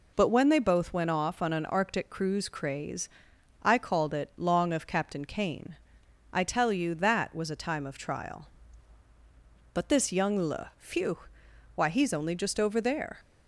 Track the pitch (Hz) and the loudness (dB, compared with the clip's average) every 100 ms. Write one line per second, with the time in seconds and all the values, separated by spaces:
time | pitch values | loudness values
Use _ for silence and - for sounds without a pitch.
0 | _ - 190 240 277 311 208 175 170 180 | _ 2 4 6 6 6 4 2 2 -2
1 | 165 160 156 - 165 160 156 190 190 190 | 0 0 0 -2 -2 -2 0 -2 0 -4
2 | - - 190 202 190 - 147 143 151 180 | -6 -4 -2 -2 -4 -6 -6 -4 -6 -8
3 | - - - _ _ _ 202 240 - 175 | -10 -14 -20 _ _ _ 2 2 2 0
4 | 156 151 - - 175 175 175 160 - 175 | 0 -2 -6 -2 2 4 4 -2 -2 -2
5 | - 143 143 - 196 139 - 160 - - | -2 -8 -6 -4 -4 -4 -12 -16 -20 -20
6 | - _ - 180 185 247 240 190 170 165 | -20 _ -4 -2 0 0 0 0 -2 0
7 | 202 226 - - 156 151 - 156 139 - | 2 2 -2 -6 -6 -6 -6 -4 -6 -8
8 | - 135 - - - - - - - - | -6 -6 -6 -12 -16 -20 -20 -20 -20 -20
9 | - - - - - - - - - 285 | -20 -20 -20 -20 -20 -20 -6 -6 2 2
10 | - 180 196 202 165 - - _ - 339 | 2 0 2 2 0 -4 -8 _ -6 -4
11 | 370 165 - - - - - - 156 196 | -2 -4 -8 -20 -20 -20 -12 -2 0 2
12 | 285 156 156 175 202 - 214 220 226 285 | 2 0 -2 -2 -2 0 0 0 0 -2
13 | - - _ _ | -6 -10 _ _